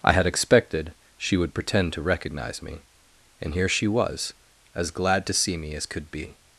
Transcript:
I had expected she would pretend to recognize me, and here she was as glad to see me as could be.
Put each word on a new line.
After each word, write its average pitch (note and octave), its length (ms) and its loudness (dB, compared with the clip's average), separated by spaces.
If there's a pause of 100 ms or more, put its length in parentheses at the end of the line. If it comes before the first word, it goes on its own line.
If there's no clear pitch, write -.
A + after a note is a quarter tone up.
I E2+ 100 6
had F2+ 120 4
expected E2 680 2 (240)
she - 200 0
would E2+ 160 0
pretend F#2 400 0
to E2 80 -6
recognize D#2 600 -4
me, D#2 200 -12 (600)
and D2+ 120 -6
here F#2 160 0
she - 180 0
was G#2 460 0 (400)
as E2+ 160 -4
glad F#2 360 0
to F#2+ 80 -4
see F2+ 240 0
me D2+ 160 -8
as D2 120 -8
could D#2 240 -10
be. - 260 -12 (220)